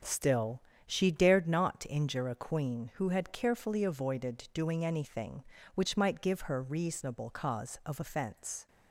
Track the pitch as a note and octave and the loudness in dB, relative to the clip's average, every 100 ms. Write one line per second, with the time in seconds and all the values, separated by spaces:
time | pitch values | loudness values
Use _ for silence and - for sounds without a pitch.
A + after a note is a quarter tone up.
0 | - - C#3+ B2 A2 B2+ - - - - | -6 0 2 2 0 -6 -14 -20 -8 2
1 | F#3 D#3 F3+ F#3+ E3 E3+ F#3 - - D3 | 2 6 8 8 6 2 2 -2 -4 -2
2 | C#3+ C3 B2+ A#2+ - D#3+ C3+ A#2+ A#2 - | 0 0 -2 -4 -2 -2 0 -2 -6 -2
3 | F#3+ F#3 F3 - A#3+ A#3+ A3 G#3+ G3 C#3 | 0 0 -2 -2 0 0 -2 0 0 0
4 | C3+ C3 B2+ A#2+ - - D#3+ E3 E3 D#3+ | -2 -2 -4 -6 -6 -2 0 0 0 0
5 | C#3+ - G#2+ C#3 - - - - F#3 - | -2 -6 -6 -10 -14 -20 -6 -2 0 2
6 | G3 - F#3 F#3 - C3 C3 D#3 E3+ - | 2 2 0 -2 -2 -4 -2 -2 -2 -4
7 | C3+ A#2+ A2+ - D3 A2+ A#2+ - - C#3+ | -6 -6 -8 -4 -4 -2 -6 -10 -8 -6
8 | D3+ D#3 A#2 - - - - _ _ | -4 -4 -4 -8 -12 -12 -14 _ _